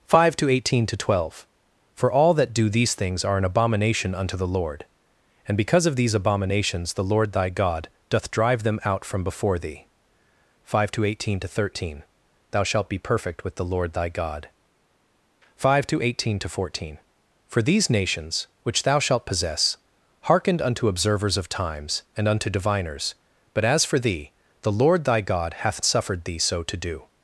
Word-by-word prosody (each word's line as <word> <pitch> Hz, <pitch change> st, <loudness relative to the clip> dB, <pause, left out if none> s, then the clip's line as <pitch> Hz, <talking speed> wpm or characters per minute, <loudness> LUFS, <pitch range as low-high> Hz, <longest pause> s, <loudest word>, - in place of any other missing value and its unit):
Five 165 Hz, -2 st, +6 dB
to 145 Hz, -, +2 dB
eighteen 130 Hz, -2 st, +3 dB
to -, -, -3 dB
twelve -, -, -1 dB, 0.5 s
For 125 Hz, -, +1 dB
all 150 Hz, +6 st, +6 dB
that 145 Hz, -7 st, +1 dB
do 110 Hz, -2 st, +3 dB
these 115 Hz, +1 st, +3 dB
things 90 Hz, -3 st, -2 dB
are 100 Hz, -1 st, +1 dB
an 95 Hz, -, +1 dB
abomination 105 Hz, -1 st, +1 dB
unto 95 Hz, 0 st, -4 dB
the 95 Hz, 0 st, -3 dB
LORD: 90 Hz, -1 st, -4 dB, 0.6 s
and 100 Hz, -, 0 dB
because 170 Hz, -, +3 dB
of 170 Hz, -5 st, +2 dB
these 120 Hz, -3 st, +2 dB
abominations 100 Hz, -3 st, 0 dB
the 100 Hz, -, -2 dB
LORD 105 Hz, +2 st, +1 dB
thy 95 Hz, -1 st, 0 dB
God 90 Hz, -4 st, -2 dB, 0.2 s
doth -, -, -1 dB
drive 115 Hz, +1 st, +2 dB
them 110 Hz, -2 st, -1 dB
out 95 Hz, -1 st, -1 dB
from 100 Hz, -3 st, -4 dB
before 95 Hz, +1 st, -1 dB
thee. 75 Hz, -4 st, -11 dB, 0.8 s
Five 105 Hz, -1 st, 0 dB
to 110 Hz, -, -1 dB
eighteen 105 Hz, -1 st, -2 dB
to 95 Hz, -, -7 dB
thirteen 90 Hz, -7 st, -5 dB, 0.5 s
Thou -, -, +1 dB
shalt -, -, 0 dB
be -, -, -4 dB
perfect -, -, -3 dB
with -, -, -7 dB
the -, -, -4 dB
LORD 90 Hz, -2 st, -3 dB
thy 85 Hz, -1 st, -2 dB
God. 80 Hz, -4 st, -7 dB, 1.1 s
Five 140 Hz, +1 st, +3 dB
to 155 Hz, -, -1 dB
eighteen 115 Hz, -3 st, -1 dB
to -, -, -6 dB
fourteen 75 Hz, -3 st, -6 dB, 0.5 s
For 120 Hz, -, +1 dB
these 180 Hz, -, +4 dB
nations, 85 Hz, -8 st, 0 dB
which -, -, +1 dB
thou 140 Hz, +2 st, +4 dB
shalt 125 Hz, -5 st, +1 dB
possess, 95 Hz, -3 st, +1 dB, 0.5 s
hearkened 175 Hz, +2 st, +3 dB
unto 120 Hz, -2 st, +1 dB
observers 105 Hz, +1 st, +1 dB
of 100 Hz, -, -4 dB
times, 80 Hz, -5 st, -4 dB
and 105 Hz, -1 st, 0 dB
unto 105 Hz, +1 st, +1 dB
diviners: 95 Hz, -7 st, -2 dB, 0.4 s
but 110 Hz, -, 0 dB
as 150 Hz, +8 st, +5 dB
for 145 Hz, -, +1 dB
thee, 95 Hz, -, -3 dB, 0.3 s
the 110 Hz, -, +1 dB
LORD 155 Hz, -, +4 dB
thy 115 Hz, -2 st, +3 dB
God 85 Hz, -4 st, -2 dB
hath -, -, -2 dB
suffered 90 Hz, -4 st, +1 dB
thee 85 Hz, -2 st, -6 dB
so 85 Hz, +1 st, +1 dB
to 85 Hz, -, -6 dB
do. 85 Hz, -1 st, -8 dB
105 Hz, 180 wpm, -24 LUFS, 90-120 Hz, 1.1 s, Five